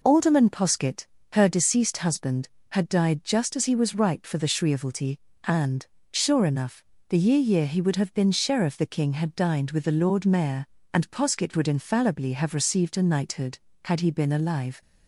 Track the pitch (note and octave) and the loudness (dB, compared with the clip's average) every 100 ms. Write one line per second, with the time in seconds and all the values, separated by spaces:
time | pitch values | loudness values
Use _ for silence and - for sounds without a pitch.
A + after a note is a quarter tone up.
0 | - D#4 D#4+ D4 A3+ - F#3 - C3+ - | 4 4 4 4 4 2 -2 0 -2 -4
1 | - - - G#3 G3 F3+ - A#3+ A3+ - | -16 -20 -4 2 4 2 0 0 0 -2
2 | E3+ D3 C3+ B2+ C3 - - G3 F3 F#3 | -4 -2 -4 -4 -6 -14 -6 -4 0 2
3 | E3 D#3 - G#3+ A#3+ C#4 B3+ A#3+ A3+ G#3 | 2 0 0 -2 -2 -4 0 0 0 2
4 | G#3 D3+ - D#3+ D3+ - E3 C#3 C3+ - | 0 0 -6 -4 -2 0 0 0 -4 -4
5 | C3+ C#3 - - - D#3 C#3 C3 - - | -6 -6 -14 -10 -2 0 0 -2 -8 -20
6 | _ - - C#4+ F3 C3+ B2+ - _ - | _ -4 0 2 2 0 -4 -10 _ -20
7 | _ F3 G3 C#4 B3 F3+ C#3+ E3+ F3+ F#3+ | _ 2 4 4 4 2 2 0 0 0
8 | G#3 - G3 F#3 - C4+ D#3+ - E3 - | -2 0 0 0 -2 0 0 -2 -4 -2
9 | D3 C#3 E3 - F3 D3+ C#3 D#3 E3 D#3 | -2 -2 -4 -2 0 0 -2 -2 0 0
10 | F3 G3 F#3+ F#3 D3 C3+ C#3 - - F3 | 2 2 2 2 0 -4 -8 -16 -4 -2
11 | - - C#4 - - E3 D3+ C#3+ - A3+ | -2 -4 -4 -2 -2 -2 0 -2 -2 0
12 | G3+ D3+ C3 B2+ D#3 D3+ - F#3 F3 F#3+ | 0 -2 -4 -2 -4 -2 -2 0 -2 0
13 | F3+ D3+ C3+ - C3 - _ - - E3 | 0 0 -2 -6 -8 -10 _ -18 -4 0
14 | E3+ D#3 C#3+ D3+ D#3+ D#3 B2+ - _ _ | 0 0 0 0 -2 -2 -6 -10 _ _